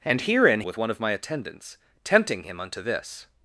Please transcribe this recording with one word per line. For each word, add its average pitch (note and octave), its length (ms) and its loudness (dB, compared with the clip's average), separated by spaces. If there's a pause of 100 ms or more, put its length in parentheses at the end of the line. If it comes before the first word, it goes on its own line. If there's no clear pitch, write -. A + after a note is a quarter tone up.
And B2 180 0
herein G3+ 400 6
with - 160 -6
one A2+ 140 -2
of G#2+ 100 -6
my A2 120 0
attendants, G2+ 640 -8 (280)
tempting F3+ 400 2
him F2+ 160 -12
unto F#2 220 -10
this... - 440 -6 (180)